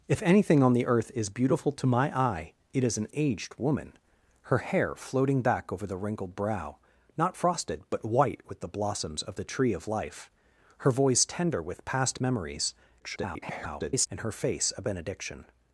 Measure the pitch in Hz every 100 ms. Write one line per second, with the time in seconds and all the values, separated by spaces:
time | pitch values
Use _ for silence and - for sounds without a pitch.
0 | - 147 180 202 - 151 131 120 127 117
1 | 110 117 101 107 131 165 151 139 135 120
2 | 147 131 127 87 80 _ _ 135 123 107
3 | 107 143 151 95 - - 127 117 69 -
4 | _ _ _ _ - 127 - 185 95 69
5 | - 131 135 135 120 104 - 95 101 92
6 | 104 107 95 95 104 104 76 - _ _
7 | _ - 175 - 180 170 - 76 - -
8 | 110 120 135 - - - 90 101 104 104
9 | 87 76 - 98 92 - 127 87 104 107
10 | 73 - - _ _ _ _ _ 143 123
11 | 139 123 - - 175 107 80 - - 131
12 | 131 - 131 123 76 76 - - _ _
13 | - - - 80 - - - 71 80 131
14 | - 95 113 - 139 78 - - 107 92
15 | 82 95 - 67 - _ _